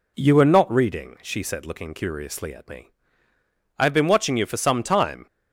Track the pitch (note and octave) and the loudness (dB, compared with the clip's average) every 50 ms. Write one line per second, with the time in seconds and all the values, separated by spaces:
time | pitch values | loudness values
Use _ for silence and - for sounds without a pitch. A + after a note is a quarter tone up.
0 | _ _ _ - C#3 C#3+ C#3+ D3 C#3+ D3 E3+ G3 F3 - A#2 C3 B2+ G#2+ - E2 | _ _ _ 0 2 4 6 6 6 6 6 4 4 4 2 0 0 0 -2 -8
1 | C2+ B1+ B1 _ - - - A2+ F2+ - - D#2 D2+ D#2 D#2+ - E2+ D#2+ D#2 - | -12 -14 -20 _ -14 -10 -10 -8 -8 -8 -10 -10 -10 -12 -12 -10 -12 -14 -10 -8
2 | G#2+ F2+ D#2 D2 D2 C#2 - - F2+ D#2+ C2+ - - - D2 B1 B1 _ _ _ | -8 -8 -6 -8 -10 -12 -12 -12 -12 -12 -12 -16 -18 -18 -20 -20 -20 _ _ _
3 | _ _ _ _ _ _ _ _ _ _ _ _ _ _ _ - C#3 D3 C#3 D#3 | _ _ _ _ _ _ _ _ _ _ _ _ _ _ _ -2 -2 2 2 0
4 | D3+ E3 G3+ G#3+ - - C3+ A#2 G2+ - - A#2 - C#3 C3 D#3 - - F#3 G3+ | 2 2 2 0 2 -2 -2 -2 -2 -2 -4 -2 -2 0 0 0 -2 0 0 0
5 | C3 D#2+ C2+ B1 A#1+ _ _ _ _ _ | 0 -2 -4 -14 -20 _ _ _ _ _